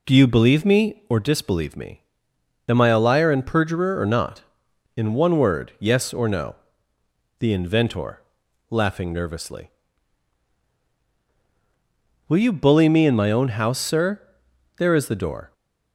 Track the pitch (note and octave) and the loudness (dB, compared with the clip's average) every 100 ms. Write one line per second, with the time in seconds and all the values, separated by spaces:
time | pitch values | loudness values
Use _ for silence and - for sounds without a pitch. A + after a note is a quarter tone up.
0 | - C3 C3 A#2 A#2 D3 G3 G3+ A3 - | 4 6 6 6 4 4 2 2 2 -6
1 | _ A2+ G2+ D3+ - F2 D#2 - A1 - | _ -2 0 -4 -2 -4 -4 -10 -16 -18
2 | _ _ _ _ _ _ - A#2+ A#2+ A2 | _ _ _ _ _ _ -2 2 4 4
3 | A2+ C#3 E3 C#3 C3 D#3+ D#3+ E3+ F#3 F#3+ | 2 2 0 -2 -2 -2 -2 -4 -4 -4
4 | G#2 A#2 D#2+ - _ _ _ _ _ - | -2 -2 -4 -10 _ _ _ _ _ -6
5 | A2 A#2 F3 E3 A2+ D#2 A#1 _ G2+ B2+ | -4 0 0 2 0 0 -8 _ -2 -2
6 | - - A2+ F#2 B1 - _ _ _ _ | -2 -4 -4 -4 -6 -12 _ _ _ _
7 | _ _ _ _ A#2 G2 F2 A2 A#2 F#2 | _ _ _ _ -2 -2 -2 -2 -2 -4
8 | A#1+ - _ _ _ _ _ A2+ G2+ - | -12 -14 _ _ _ _ _ -4 -4 -4
9 | F2 E2+ E2+ E2 - - - _ _ _ | -8 -6 -8 -10 -14 -16 -20 _ _ _
10 | _ _ _ _ _ _ _ _ _ _ | _ _ _ _ _ _ _ _ _ _
11 | _ _ _ _ _ _ _ _ _ _ | _ _ _ _ _ _ _ _ _ _
12 | _ _ _ E3 A#3+ F3 C#3 D3+ D#3+ D#3+ | _ _ _ 0 0 2 4 6 4 4
13 | D#3 A#2 G#2 A2+ C3+ G#2+ A2 C3 - D#3+ | 4 2 2 0 -2 -2 -4 -4 -4 -2
14 | F3+ G#3 _ _ _ _ _ _ F3 D#3+ | -2 -6 _ _ _ _ _ _ 0 0
15 | C3+ G2+ E2+ A#1 - _ _ _ _ | -2 -6 -6 -8 -16 _ _ _ _